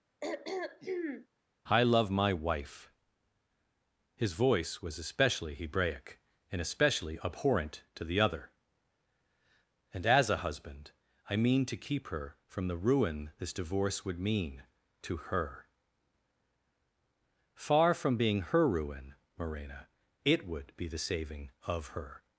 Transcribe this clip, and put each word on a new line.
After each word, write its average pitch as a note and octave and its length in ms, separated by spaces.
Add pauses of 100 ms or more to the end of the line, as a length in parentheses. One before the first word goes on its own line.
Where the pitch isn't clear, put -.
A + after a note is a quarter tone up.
(1700)
I A#2 140
love A2+ 300
my G2 200
wife" D#2 600 (1200)
his G2 200
voice G#2 460
was E2 180
especially E2+ 560
Hebraic E2 680 (300)
and F2+ 100
especially E2+ 640
abhorrent E2+ 580 (140)
to - 80
the F2+ 160
other F2 300 (1400)
"and F#2 140
as A#2+ 240
a E2+ 120
husband D2 500 (360)
I G2+ 60
mean B2 320
to - 180
keep C#3+ 220
her D2 300 (100)
from F#2 220
the F2 80
ruin E2+ 540 (100)
this F2 120
divorce G2 520
would F2+ 160
mean F#2 420 (400)
to F2 140
her" D#2+ 500 (1900)
"Far D#3+ 380
from B2+ 220
being G#2+ 260
her E3 260
ruin, C#2+ 480 (220)
Morena, D2 500 (340)
it D#3+ 220
would D#2 320
be F2+ 100
the D#2+ 200
saving D2 440 (120)
of E2+ 340
her. D2+ 280 (140)